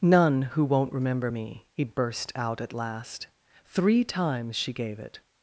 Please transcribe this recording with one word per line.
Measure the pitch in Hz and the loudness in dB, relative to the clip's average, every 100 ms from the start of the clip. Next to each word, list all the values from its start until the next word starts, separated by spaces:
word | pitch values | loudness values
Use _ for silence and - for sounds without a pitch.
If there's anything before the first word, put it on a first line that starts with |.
"'None | 175 180 165 135 | 8 8 6 4
who | 131 160 | 0 0
won't | 143 135 135 | 2 2 2
remember | 139 131 127 120 | 0 0 0 -2
me,'" | 117 110 110 _ | -4 -8 -12 _
he | - | -6
burst | 127 123 120 113 - | -4 -2 -4 -4 -10
out | - 117 113 | -6 -4 -4
at | 113 | -6
last. | 117 113 113 113 - - _ _ _ | -6 -6 -8 -12 -16 -18 _ _ _
"Three | _ - 185 233 | _ 0 4 4
times | 233 190 170 127 117 | 2 0 0 -2 -4
she | 110 - | -6 -6
gave | 120 113 107 | -4 -6 -6
it." | 104 - _ _ | -14 -16 _ _